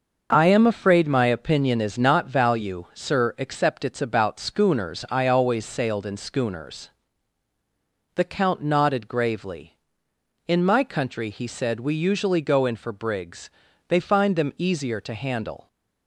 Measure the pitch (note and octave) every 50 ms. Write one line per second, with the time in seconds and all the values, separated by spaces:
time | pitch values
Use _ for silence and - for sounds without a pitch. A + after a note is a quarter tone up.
0 | _ _ _ _ _ _ - D3+ D#3+ F3+ G3 G#3+ A3+ A#3 A3 - - F#3+ F3 F3
1 | E3 D3 C#3 B2+ B2 A#2+ A#2+ A2+ _ - D#3+ C#3+ C#3 C3 A#2+ A#2 G#2+ G#2 - A#2+
2 | B2 C3 D3+ E3+ - C3+ C3 C#3 B2 A#2+ A#2 A2+ G#2+ G2 F#2 F2 F2 - _ -
3 | - - D#3 C3 A#2+ A#2 - - C3+ - - - F#3 D#3+ - - - C3 - -
4 | C#3+ A#2 A2 A#2 G#2+ G#2 - - - - - - G#3 G3 D#3+ A#2 F#2+ E2 E2 -
5 | - - A#2+ C3 C3 B2+ B2+ C3 B2+ B2+ A#2+ A2+ G#2+ - - - B2 A2+ G#2+ G2+
6 | G2+ G#2 G2+ G2+ - - - C#3 B2 G#2+ F#2 E2 D2 C2 - - - - _ _
7 | _ _ _ _ _ _ _ _ _ _ _ _ _ _ _ _ _ _ _ _
8 | _ _ _ - F3 _ - - G3 F#3 F3 - C#3+ D3 D3 D3 D3 D3 C3+ B2
9 | G#2+ - - A#2+ A#2+ A#2 A2 G#2+ - G2 F2 D#2 D2 D#2+ _ _ _ _ _ _
10 | _ _ _ _ _ _ _ _ _ - F3 F3 F3 F#3 G#3 B3+ C#4 _ - D#3+
11 | C3+ A#2+ - - A2+ G#2+ G2+ - B2 A#2 - - C3 A#2 A#2 A2 A#2+ C#3+ D#3 D#3
12 | E3 F#3 G#3 G3 - G3 F#3 E3+ C#3+ D#3 C#3+ C3+ C3 B2 A#2 - - A#2+ G#2 G2+
13 | A2+ A2+ G#2+ F#2+ F2 F2 - - - - _ _ _ _ _ _ _ _ E3+ F3+
14 | - - G#3 G3 G3+ G3+ F#3+ E3 D3+ C#3 - - F3 F#3 F#3 D3 C#3+ B2 A2+ G2+
15 | _ - A#2 G2 C3+ C3+ B2+ A2+ G#2 D#2+ C#2+ - _ _ _ _ _ _ _ _
16 | _